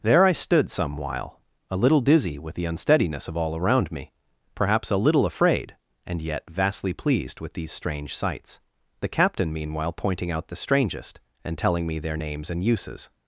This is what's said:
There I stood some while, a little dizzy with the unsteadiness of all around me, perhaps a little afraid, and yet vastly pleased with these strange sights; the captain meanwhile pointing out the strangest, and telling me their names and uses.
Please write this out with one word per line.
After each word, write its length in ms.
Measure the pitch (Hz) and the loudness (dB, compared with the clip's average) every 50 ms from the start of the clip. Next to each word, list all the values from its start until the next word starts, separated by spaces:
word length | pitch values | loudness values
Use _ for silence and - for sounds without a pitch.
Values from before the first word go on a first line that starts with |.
| - | 4
There 220 | 107 123 165 190 | 6 6 6 6
I 60 | 190 | 4
stood 400 | 175 - - - 175 160 107 - | 4 0 0 2 4 4 4 2
some 260 | - - 85 73 73 | 0 -2 -2 -2 -2
while, 440 | 73 71 69 65 62 50 - - _ _ _ _ _ _ _ | -4 -4 -4 -4 -6 -6 -8 -12 _ _ _ _ _ _ _
a 80 | 95 | 0
little 240 | 95 107 135 156 147 | 2 4 4 4 4
dizzy 380 | 120 131 156 160 113 87 71 71 | 6 6 4 4 4 0 -4 -6
with 160 | 78 80 - | -8 -8 -4
the 100 | - 85 | -2 -2
unsteadiness 640 | 82 82 80 - - 156 151 110 80 73 69 - | -2 -2 -2 4 4 4 4 4 0 -2 -4 -6
of 100 | - 80 | -4 -2
all 180 | 82 82 80 80 | -2 -2 -2 -2
around 360 | 82 87 98 123 131 95 80 | 0 0 2 2 2 0 0
me, 220 | 82 69 67 - _ _ _ _ _ _ _ _ _ | -4 -10 -10 -12 _ _ _ _ _ _ _ _ _
perhaps 340 | - 101 95 107 110 - - | -2 0 2 2 0 0 0
a 80 | 104 | 0
little 300 | 98 107 139 160 151 107 | 2 2 4 4 4 2
afraid, 480 | 85 - - 170 180 131 73 - - - _ _ _ _ _ _ | 2 2 2 2 2 2 0 -2 -8 -16 _ _ _ _ _ _
and 160 | - 87 85 78 | -6 -6 -4 -2
yet 180 | 78 76 69 _ - | -4 -4 -6 _ -8
vastly 420 | 80 95 95 98 95 - - 95 | -2 0 0 0 0 -2 -4 -4
pleased 480 | 90 - - 147 139 92 67 - - - | -4 -2 0 2 2 2 0 -4 -8 -8
with 140 | 82 76 _ | -10 -8 _
these 180 | 85 80 76 | -6 -8 -6
strange 440 | - - - 82 73 73 73 69 - | -8 -6 -4 -4 -4 -4 -6 -8 -6
sights; 440 | - - 92 76 - _ - - - _ _ _ _ _ _ _ _ | -2 -2 -2 -2 -4 _ -12 -14 -14 _ _ _ _ _ _ _ _
the 60 | - | -6
captain 460 | - - - 175 196 - - 92 80 78 | -4 2 2 2 2 2 0 -2 -2 -2
meanwhile 400 | 78 78 78 78 78 78 85 85 | -4 -4 -4 -2 -2 -2 -2 -2
pointing 380 | - - 101 92 - 92 85 | -2 -2 -2 -2 -2 -2 -2
out 160 | 82 80 - | -2 -4 -4
the 80 | - 82 | -6 -10
strangest, 640 | - - - 139 139 131 92 - 69 - - - - _ _ _ _ _ | -10 -2 0 2 2 2 0 -2 -6 -10 -12 -14 -16 _ _ _ _ _
and 120 | 85 85 | -6 -4
telling 300 | - - 101 87 85 85 | 0 0 2 2 2 0
me 140 | 82 80 78 | -2 -2 -2
their 180 | 76 80 78 | -4 -4 -4
names 340 | 78 78 76 76 73 76 - | -4 -4 -4 -6 -6 -6 -4
and 140 | 87 85 92 | -4 0 2
uses. 460 | 117 117 104 - - 57 - - - _ _ _ | 2 2 0 -2 -8 -10 -12 -12 -14 _ _ _